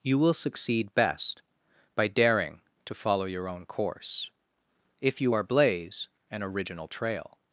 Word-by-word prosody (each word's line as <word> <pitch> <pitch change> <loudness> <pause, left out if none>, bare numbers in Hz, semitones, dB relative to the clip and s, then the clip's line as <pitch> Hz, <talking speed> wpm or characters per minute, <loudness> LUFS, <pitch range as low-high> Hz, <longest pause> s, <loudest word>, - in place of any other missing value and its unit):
You 135 -1 +3
will 165 +3 +6
succeed 120 -8 +1
best - - +2 0.5
by 105 - +3
daring 115 0 +3 0.2
to - - -8
follow 100 -2 +1
your 95 -1 -5
own 90 -2 -9
course - - -4 0.7
if 135 +1 0
you 125 -3 +3
are 105 -1 +2
blaze 90 -7 +2 0.2
an 105 -1 -7
original 95 -4 -5
trail. 115 +2 -5
105 Hz, 145 wpm, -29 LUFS, 95-125 Hz, 0.7 s, will